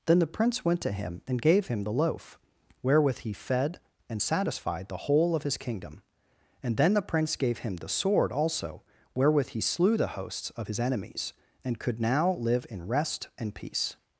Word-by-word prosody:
Then 170 +2 +7
the 170 - +3
prince 235 +8 0
went 170 0 +2
to - - -1
him 100 -3 -6
and 125 -2 -1
gave 180 - +5
him 110 -4 -2
the 105 - -3
loaf, 155 +8 -1 0.4
wherewith 140 0 +4
he 110 - -5
fed 130 - -1 0.3
and 110 -3 -4
satisfied 95 -2 -1
the 95 -1 -7
whole 160 +4 +4
of 155 - 0
his 145 -2 0
kingdom, 115 -8 -8 0.6
and 115 -3 -1
then 180 - +5
the 210 - +3
prince 160 -2 0
gave 120 -4 0
him 105 -7 -5
the 85 - -11
sword 195 +1 +3
also 155 +3 -1 0.3
wherewith 140 +1 +4
he 125 -5 -5
slew 185 - +4
the - - -1
hosts 95 -1 -5
of - - -8
his 110 +2 -4
enemies, 125 +1 -2 0.3
and 120 -4 -3
could 120 -2 -3
now 150 +11 +3
live 120 -4 0
in 90 -6 -9
rest 145 +9 -1
and 110 -4 -5
peace. - - -2
130 Hz, 195 wpm, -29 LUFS, 115-160 Hz, 0.6 s, Then